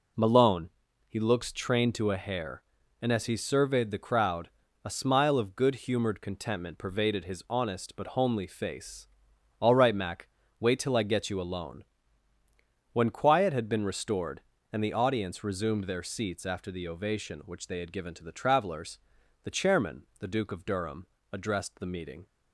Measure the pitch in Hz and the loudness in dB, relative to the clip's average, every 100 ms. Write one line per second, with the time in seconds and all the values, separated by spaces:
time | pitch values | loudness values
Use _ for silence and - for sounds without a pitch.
0 | _ - 113 123 120 90 85 _ _ _ | _ 0 6 8 8 6 -4 _ _ _
1 | _ 110 110 120 - - - 120 120 - | _ -2 2 2 2 -8 0 2 2 2
2 | 104 95 - 92 76 64 _ _ _ _ | -2 -2 -4 -6 -6 -12 _ _ _ _
3 | 120 117 117 113 - 139 143 131 110 98 | 0 0 0 -4 0 2 4 2 0 -6
4 | - 120 101 85 - _ _ _ 113 - | 0 2 2 -2 -10 _ _ _ -10 -4
5 | 135 135 151 139 101 - 131 131 - 123 | 2 4 6 2 0 2 2 2 -2 0
6 | 113 104 - 95 - 98 87 85 98 95 | 0 -2 -8 -6 -4 -4 -6 -8 -6 0
7 | 107 101 87 90 - 120 117 92 - - | 0 0 -6 -10 -4 -2 -2 -4 -10 -10
8 | - - 127 110 90 - 95 67 - - | -6 0 0 0 -4 -6 -6 -6 -12 -18
9 | - _ _ _ _ _ 110 127 123 101 | -20 _ _ _ _ _ 6 8 6 4
10 | 90 85 - _ _ _ 113 123 139 123 | -4 -8 -16 _ _ _ 2 2 0 0
11 | 104 104 - 98 87 90 78 62 - _ | 2 0 0 -4 -4 -6 -8 -14 -20 _
12 | _ _ _ _ _ _ _ _ _ 120 | _ _ _ _ _ _ _ _ _ 2
13 | 113 - 147 160 196 131 110 110 101 - | 2 4 6 6 4 0 0 0 0 -4
14 | - 98 82 67 _ _ _ 110 107 98 | -2 -2 -2 -8 _ _ _ -4 -2 2
15 | 127 131 92 - 104 95 110 107 95 90 | 0 0 -4 -4 -6 -2 0 0 -2 -6
16 | 85 - 104 85 95 90 - 90 85 85 | -6 -4 -4 -4 -6 -6 -6 -8 -8 -4
17 | 104 107 - 80 90 87 - 90 87 98 | -4 -4 -6 -12 -12 -12 -8 -8 -6 -8
18 | 85 85 82 - 127 135 101 78 85 - | -8 -12 -14 -4 2 2 0 -8 -10 -16
19 | _ _ _ _ - - 185 190 90 64 | _ _ _ _ -8 -2 2 2 0 -6
20 | _ _ 101 107 104 90 98 95 82 78 | _ _ -4 -4 -4 -6 -4 -4 -4 -10
21 | 92 _ _ 101 101 101 - _ 90 90 | -16 _ _ -8 -2 -2 -4 _ -8 -6
22 | 76 73 95 _ _ | -8 -14 -18 _ _